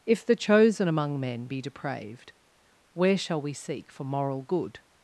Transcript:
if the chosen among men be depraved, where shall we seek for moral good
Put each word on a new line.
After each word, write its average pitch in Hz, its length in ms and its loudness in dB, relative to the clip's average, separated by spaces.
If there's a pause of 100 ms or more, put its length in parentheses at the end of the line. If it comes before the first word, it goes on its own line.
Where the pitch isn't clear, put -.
if 226 200 2
the 233 100 4
chosen 214 520 4
among 147 320 0
men 123 260 -6
be 131 160 -8
depraved, 120 720 -10 (600)
where 185 240 2
shall 160 240 -2
we 143 120 -6
seek - 380 -10
for - 160 -10
moral 139 380 -4
good 170 360 -4 (240)